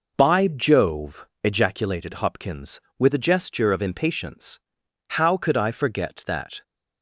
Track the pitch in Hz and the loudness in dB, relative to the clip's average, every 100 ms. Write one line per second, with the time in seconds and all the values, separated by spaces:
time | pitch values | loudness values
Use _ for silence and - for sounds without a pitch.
0 | _ - 139 180 196 139 143 143 95 76 | _ 2 4 4 2 0 6 6 6 -2
1 | 76 - - _ 107 98 101 - 104 87 | -10 -14 -20 _ -2 2 0 0 -4 -4
2 | 85 - 101 - 101 73 73 - _ _ | -8 -4 -4 -4 -10 -10 -10 -12 _ _
3 | 127 135 143 180 - - 107 92 98 - | 2 2 0 0 0 0 2 2 -2 -2
4 | 160 - 80 - - - _ _ _ _ | -4 -4 -10 -12 -14 -14 _ _ _ _
5 | _ - 165 185 - 127 107 - 135 104 | _ -2 0 0 0 0 -2 -2 -4 -4
6 | 82 - - 80 - - _ _ _ _ | -6 -8 -6 -6 -6 -18 _ _ _ _